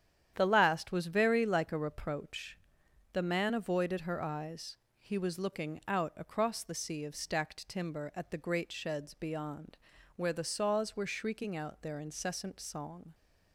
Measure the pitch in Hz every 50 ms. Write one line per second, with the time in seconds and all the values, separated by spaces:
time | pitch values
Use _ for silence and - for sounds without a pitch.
0 | _ _ _ _ _ _ _ - 190 185 220 214 185 160 160 165 - - 185 180
1 | 165 170 165 208 220 226 226 233 226 214 190 165 160 - 175 151 151 151 - -
2 | - 160 147 143 - - - - - - - - - _ _ _ _ _ _ -
3 | - _ - 185 175 175 175 185 202 214 233 226 190 - 180 180 180 175 185 185
4 | 160 175 175 - - 156 151 151 156 156 165 160 - - - _ _ _ _ _
5 | _ - 202 196 180 185 165 175 190 190 - - 156 151 156 - - - 196 190
6 | 165 151 - - 180 - - - 220 233 220 - - - 165 - - - 165 151
7 | 147 147 147 - - - 170 160 151 - - - - - - 190 175 170 147 151
8 | 147 147 - 185 170 - - 160 - 170 175 170 170 _ - - - 165 156 147
9 | 147 147 - _ - 156 156 156 151 151 143 151 156 - - _ _ - - -
10 | - - _ - 175 175 165 170 160 - - - 208 208 208 214 220 214 - 208
11 | 202 180 - - - 220 214 - 233 208 185 156 151 147 - - - 156 151 147
12 | 151 151 - - - 185 175 - - 190 - - - - - 160 147 151 165 175
13 | - 165 160 _ _ _ _ _ _ _